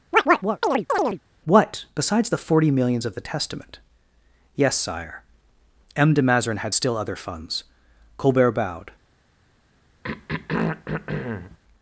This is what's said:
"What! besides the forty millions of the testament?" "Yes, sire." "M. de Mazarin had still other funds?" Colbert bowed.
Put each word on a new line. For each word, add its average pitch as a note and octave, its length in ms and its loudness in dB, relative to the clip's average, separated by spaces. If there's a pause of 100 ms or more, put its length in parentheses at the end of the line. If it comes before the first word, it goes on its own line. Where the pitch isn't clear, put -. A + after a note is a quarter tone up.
(1500)
"What! F#3 380 4 (100)
besides G#3 360 0
the D#3+ 80 0
forty D#3 320 2
millions B2 340 2
of A2 120 -6
the - 40 -8
testament?" - 580 -10 (800)
"Yes, C3+ 220 2
sire." E2 460 -8 (720)
"M. D3+ 180 4
de C#3+ 80 4
Mazarin A#2 360 2
had - 180 -6
still A#2 240 -2
other G2+ 180 -4
funds?" E2 480 -10 (540)
Colbert B2+ 340 4
bowed. F#2 380 -6 (3000)